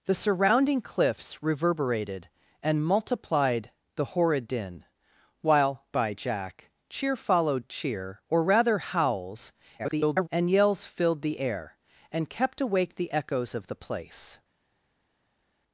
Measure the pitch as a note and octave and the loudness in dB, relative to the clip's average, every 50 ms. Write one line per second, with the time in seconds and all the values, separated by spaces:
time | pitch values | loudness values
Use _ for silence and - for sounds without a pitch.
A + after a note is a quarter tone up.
0 | _ - F#3+ - - G#3+ G3 F3 G3 G3 A3 C4 C#4 C#4 C#4+ B3+ - - - - | _ -2 -2 0 2 0 2 4 4 4 6 4 4 2 2 -2 -2 -4 0 2
1 | D#3 C3 A2 - - - - - - D#3 D#3 C3+ D#3+ F3 E3+ D3+ C#3+ B2 A#2+ A2 | 2 2 2 -2 -10 -16 -14 -4 -2 -2 0 2 2 0 2 2 0 0 0 0
2 | G#2+ F#2+ G2 F#2+ F2 - _ _ _ _ _ _ - D#3 D#3 D3+ D3+ E3 F#3+ A3 | -2 -4 -6 -10 -10 -16 _ _ _ _ _ _ -2 0 2 2 2 2 2 2
3 | G#3+ - B3+ - - - E3+ D3 C#3 C3 A#2+ A#2 G#2+ - _ _ _ _ _ - | 2 -2 -4 -4 -2 -2 2 2 2 2 2 0 -4 -6 _ _ _ _ _ -4
4 | C#3+ - - F3+ E3+ E3 D#3 C#3 A#2+ - C3 A#2 G2+ F#2 F2+ D#2+ - _ _ _ | -4 -2 0 0 2 2 2 0 -2 -2 -4 -4 -4 -6 -10 -14 -18 _ _ _
5 | _ _ _ _ _ _ _ _ - D#3 D3+ D3 C#3 C#3 C#3 - _ _ - C3+ | _ _ _ _ _ _ _ _ 2 4 4 4 4 2 0 -6 _ _ -2 0
6 | A#2 G#2+ G#2 - - B2+ A2+ G2+ F#2+ F#2 - - - _ _ _ _ _ - - | 0 0 -4 -4 -4 -4 -4 -4 -4 -8 -12 -16 -20 _ _ _ _ _ -10 -4
7 | - C4+ C4+ - - - F#3+ F3 E3 D#3 C#3 B2+ A#2+ _ - - - C#3 A2+ F#2+ | -2 -2 -4 -4 0 2 2 2 4 2 0 -2 -4 _ -12 -6 -4 -4 -4 -4
8 | F#2 F#2+ F#2+ _ _ _ D#3+ E3+ D#3+ F3+ G3 A3+ A#3 A#3 A3 F3+ - - - F3+ | -6 -10 -12 _ _ _ 0 2 4 4 4 4 4 2 0 -2 -4 -4 0 2
9 | D#3 C3 A2+ F#2+ F2+ F#2 G#2 - - - _ _ _ - - - - - - D3+ | 2 2 0 -2 -4 -8 -12 -12 -16 -20 _ _ _ -20 -10 -6 -4 -2 0 2
10 | D#3 D3+ C#3+ C#3+ D3 D#3+ - E3+ F3 F3 F#3 G3 G3+ G#3 G3+ - - - _ - | 0 2 2 0 -2 0 0 0 2 4 4 4 4 4 2 -2 -6 -16 _ 0
11 | F3 E3 E3 D3 D3 D#3 D3+ - C3+ B2+ G#2+ F2+ D#2 - _ _ _ _ _ _ | 0 0 0 0 -2 -4 -4 -2 -4 -4 -4 -4 -8 -12 _ _ _ _ _ _
12 | _ _ - E3 D#3+ - - - B3 C4 - - C#4 A3+ F#3+ F#3 F#3 F3 _ - | _ _ -4 -4 -4 -4 -2 -2 -2 -2 -2 -4 -4 0 0 0 0 -2 _ -6
13 | F3 - - D3+ C#3 - D3 B2+ B2 A#2 - A2+ G2 - - _ - - A#2+ F2+ | -6 -2 -2 -4 -2 -2 -2 -2 -2 -2 -6 -8 -6 -8 -12 _ -6 -6 -6 -6
14 | E2 - - - - - - - _ _ _ _ _ _ _ _ _ _ _ _ | -6 -10 -16 -18 -16 -18 -20 -20 _ _ _ _ _ _ _ _ _ _ _ _
15 | _ _ _ _ _ _ _ _ _ _ _ _ _ _ | _ _ _ _ _ _ _ _ _ _ _ _ _ _